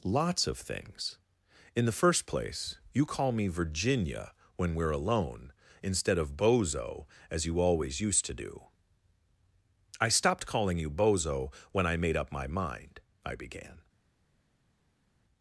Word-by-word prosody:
"Lots 155 - +2
of 65 - -3
things. - - -7 0.6
In 120 0 +3
the 115 - +3
first 175 +7 +4
place, - - -5
you 140 +4 +3
call 135 -3 0
me 110 -4 0
'Virginia' 85 - -1 0.2
when 90 -2 -1
we're 80 -2 0
alone 105 +2 -2 0.3
instead 95 -1 +2
of 75 -4 -2
'Bozo' 105 -3 +2 0.2
as 80 -1 -2
you 85 +1 -1
always 85 -5 +2
used 105 -3 +4
to - - -5
do." - - -12 1.3
"I 115 - +4
stopped 185 - +4
calling 95 -6 0
you 80 -1 -4
'Bozo' 80 -6 +1 0.2
when 95 -2 +2
I 85 0 +1
made 85 -1 +1
up - - -4
my 70 -2 -6
mind" 80 -3 -6 0.2
I - - -6
began. - - -15
90 Hz, 140 wpm, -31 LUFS, 80-110 Hz, 1.3 s, first